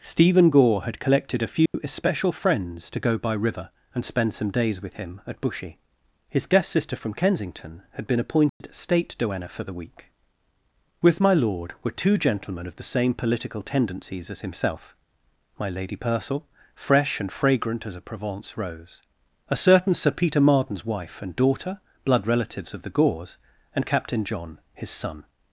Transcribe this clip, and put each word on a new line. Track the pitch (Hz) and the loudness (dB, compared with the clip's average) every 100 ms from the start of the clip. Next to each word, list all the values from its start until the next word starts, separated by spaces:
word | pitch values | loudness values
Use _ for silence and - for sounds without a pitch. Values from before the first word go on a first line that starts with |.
Stephen | - - 170 180 175 | -2 4 6 8 8
Gore | 139 123 101 | 8 6 4
had | 117 - | -2 -4
collected | - 135 - 120 | 2 2 2 -4
a | 113 | -2
few | - 160 - | 0 0 0
especial | 143 - - 151 185 | -6 -2 -2 0 -2
friends | - 190 127 90 87 - | 0 0 0 -2 -10 -8
to | 120 | -2
go | 120 113 | 0 0
by | 113 | -2
river | 110 110 92 - _ _ | 0 -2 -2 -12 _ _
and | 123 | -6
spend | 117 - 113 | -2 0 0
some | - 107 | 0 -2
days | 107 113 92 | 0 0 -2
with | 92 | -8
him | - 90 95 - | -10 -12 -12 -12
at | 113 | -4
Bushy. | 123 - 87 - _ _ _ _ _ | -4 -4 -12 -14 _ _ _ _ _
His | 135 - | -4 2
deaf | 190 | 2
sister | - 165 - | 2 -2 -2
from | - 113 | -6 -6
Kensington | 107 190 165 95 - 82 85 _ | 0 0 0 -4 -10 -16 -16 _
had | - 107 | -12 -2
been | 120 | -2
appointed | 120 156 151 _ - | 2 2 2 _ -16
state | - - 175 170 - | -14 0 0 0 -4
duenna | 113 92 87 | -4 -4 -8
for | - | -8
the | 98 | -8
week. | 87 87 - _ _ _ _ _ _ _ _ _ _ | -8 -10 -16 _ _ _ _ _ _ _ _ _ _
With | 170 165 | 4 6
my | 196 | 4
lord | 180 113 90 85 - | 4 2 0 -6 -4
were | 117 | -4
two | - 190 208 | 0 2 4
gentlemen | 135 104 - 87 | 2 0 -4 -8
of | 90 - | -8 -8
the | |
same | - 127 123 | -4 0 0
political | 120 117 117 117 107 | 0 -2 -2 -4 -8
tendencies | - 139 113 92 - 92 85 | -2 0 0 -4 -8 -10 -8
as | 101 | -8
himself; | 98 92 110 80 - _ _ _ _ _ _ _ | -8 -2 -2 -2 -14 _ _ _ _ _ _ _
my | 101 | -6
Lady | 92 92 - | -4 -6 -4
Purcell, | 120 113 - 143 _ _ _ | -2 -2 -2 -6 _ _ _
fresh | - - 143 139 - | -16 2 2 2 -4
and | 98 | -6
fragrant | - 135 131 117 113 | 0 2 2 0 -4
as | 110 90 | -6 -10
a | |
Provence | - 101 104 98 - - | -12 -8 -6 -6 -8 -6
rose; | 95 82 82 - _ _ _ _ _ | -6 -8 -16 -20 _ _ _ _ _
a | 131 | 2
certain | - 185 190 | 6 6 6
Sir | 175 147 | 2 0
Peter | - 170 147 | 0 0 4
Marden's | 143 139 - 101 | 6 4 0 -6
wife | 110 104 85 - | -4 -6 -6 -10
and | 95 | -8
daughter, | 85 131 135 180 202 _ _ | 2 2 2 -6 -8 _ _
blood | - 123 | 2 2
relatives | 101 120 107 - 87 | 2 0 0 -6 -8
of | 98 | -10
the | 98 | -4
Gores; | 143 151 82 90 - _ _ _ | 2 2 0 -10 -18 _ _ _
and | - | -6
Captain | 131 139 - 113 | 0 -2 0 -4
John, | 101 95 82 80 _ | -2 -6 -8 -14 _
his | - 104 | -10 -6
son. | - 95 76 - _ _ | -4 -4 -8 -16 _ _